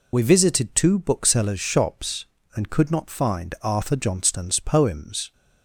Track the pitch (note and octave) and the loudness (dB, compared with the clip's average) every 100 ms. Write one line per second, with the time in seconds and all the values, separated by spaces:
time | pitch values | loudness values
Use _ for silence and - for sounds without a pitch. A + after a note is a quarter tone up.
0 | _ B2 A#2 F#3 F#3 - A2+ - E3 G3 | _ -2 4 6 6 2 -2 2 2 2
1 | - - - A#2+ G#2+ G2 - D3+ G#2 _ | 0 0 2 2 0 -2 0 0 0 _
2 | - - - _ _ - G#2 - D#3 D#3+ | -10 -10 -12 _ _ -8 -2 0 0 -2
3 | - - B2 F#2 E2+ - A2 G#2 - C#3 | -6 -4 -2 -2 -8 -6 -2 -2 -2 -2
4 | A2+ F#2+ - - F2+ - - D3+ C3 D2+ | -2 -2 -2 -2 -4 -4 0 2 2 -2
5 | - - - _ _ _ | -10 -10 -10 _ _ _